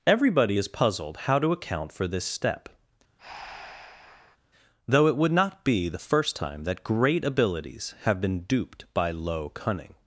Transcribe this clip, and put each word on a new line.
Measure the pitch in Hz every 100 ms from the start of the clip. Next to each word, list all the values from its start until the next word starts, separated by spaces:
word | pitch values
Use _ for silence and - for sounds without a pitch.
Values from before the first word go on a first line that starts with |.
| -
Everybody | 220 277 156 113 101
is | 98
puzzled | - 120 87 78 - -
how | 139
to | 156
account | 165 - 82 78
for | - 92
this | 90
step; | - - 120 - - _ _ _ _ _ - - - - - - - - - - _ _ _ _ _ _ -
though | 135 156
it | 131
would | 160
not | 170 196 -
be | - 107 87
the | 85
first | - 151 151 -
time | 73 73
that | 78 92
great | - 110 131 165
abilities | 143 131 110 85 69 110 - -
have | - 95
been | 95 92
duped | 90 131 90 - -
by | - 85
low | 82 82 82 73
cunning. | - - 92 65 -